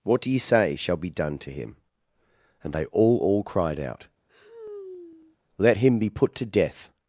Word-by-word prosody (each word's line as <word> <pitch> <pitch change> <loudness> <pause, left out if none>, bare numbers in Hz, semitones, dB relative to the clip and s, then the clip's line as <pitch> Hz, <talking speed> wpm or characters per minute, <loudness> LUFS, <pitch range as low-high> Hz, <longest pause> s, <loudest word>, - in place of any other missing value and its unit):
What 120 +5 +1
do 130 - -3
you 130 - +1
say 120 - +3
shall 90 -1 -2
be 90 +2 -8
done 75 -1 -5
to 70 - -13
him? 70 0 -12 0.9
And 75 - -9
they 80 0 -3
all 115 +2 +3
all 100 +1 +1
cried 80 -6 -3
out, 60 -4 -10 1.5
Let 120 - +4
him 125 -3 +4
be 110 -1 -1
put - - -1
to - - -4
death! - - -2
95 Hz, 180 wpm, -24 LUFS, 75-115 Hz, 1.5 s, Let